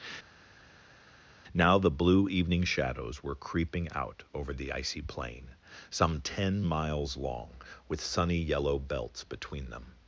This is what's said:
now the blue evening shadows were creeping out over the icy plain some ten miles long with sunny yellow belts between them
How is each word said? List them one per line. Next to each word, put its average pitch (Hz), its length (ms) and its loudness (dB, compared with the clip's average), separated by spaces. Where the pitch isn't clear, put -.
now 90 260 8
the 92 120 6
blue 90 380 6
evening 87 340 2
shadows 64 600 -2
were 69 120 -4
creeping 82 580 -2
out - 320 -6
over 71 180 -6
the 67 200 -6
icy 69 300 -6
plain 64 540 -10
some 82 300 2
ten 98 420 0
miles 78 540 0
long 62 380 -6
with 78 120 -4
sunny 87 380 2
yellow 71 400 2
belts 67 460 -6
between 64 460 -10
them 60 240 -14